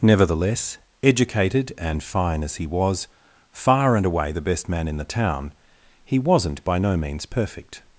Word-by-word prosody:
Nevertheless, 100 -1 +4 0.2
educated 130 0 +3
and 80 -2 -4
fine 85 -4 -2
as 75 - -5
he 85 - -6
was, 95 +3 -1 0.4
far 130 -1 +4
and 100 -3 +2
away 85 -5 0
the 85 - -5
best 90 +2 -2
man 85 -3 -2
in 75 - -5
the 75 - -6
town, 75 -12 -2 0.5
he 135 - 0
wasn't 130 - +2
by 90 -1 +1
no 95 0 +1
means 75 -2 -5
perfect. - - -6
90 Hz, 165 wpm, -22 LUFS, 80-115 Hz, 0.5 s, Nevertheless